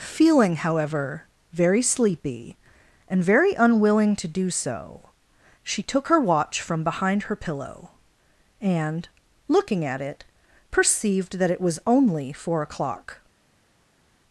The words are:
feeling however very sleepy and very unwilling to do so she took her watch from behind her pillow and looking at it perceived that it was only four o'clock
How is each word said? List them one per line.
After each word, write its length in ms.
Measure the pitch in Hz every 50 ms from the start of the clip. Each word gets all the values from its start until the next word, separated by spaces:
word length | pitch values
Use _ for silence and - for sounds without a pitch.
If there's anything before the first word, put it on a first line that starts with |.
feeling 540 | - - - - 311 330 320 285 220 180 165
however 680 | 147 - 170 165 160 151 147 156 147 139 135 147 160 - _ _ _ _ _ -
very 300 | 165 175 175 196 240 247
sleepy 720 | - - - 240 208 175 - - 147 120 113 120 - - _ _ _ _ _ _ _ _ _ _
and 160 | _ 190 185 175
very 300 | 175 208 262 349 403 381
unwilling 640 | - 233 233 233 220 208 208 208 220 214 214 208
to 120 | - -
do 220 | 165 151 190 185 185
so 640 | - - - 143 117 80 69 - - - - _ _ _ _ _ _ _ _ _ _ _ _
she 200 | - - - 196
took 240 | - - 277 262
her 120 | - 330 330
watch 400 | 262 180 165 147 - - - -
from 240 | - - 170 160 160
behind 400 | 165 - - 190 190 196 208 -
her 120 | - 214
pillow 560 | - - 175 151 139 127 - - - - - _ _ _ _ _ _ _ _ _ _ _ _ _ _
and 480 | 220 190 180 165 156 156 156 170 170 - _ _ _ _ _ _ _
looking 380 | - 294 403 392 - 214 175 156
at 160 | 139 131 135
it 220 | 139 139 147 _ - _ _ _ _ _ _ _ _ _
perceived 640 | - 381 370 - - - - 208 190 190 180 - -
that 140 | 180 185 170
it 100 | 175 -
was 180 | 185 175 160 - _
only 480 | - 240 277 277 220 165 151 139 127 147
four 300 | - - 175 170 160 151
o'clock 580 | - - - 156 135 101 - _ - - - _ _ _ _ _ _ _ _ _ _ _ _ _ _ _ _ _ _ _ _ _ _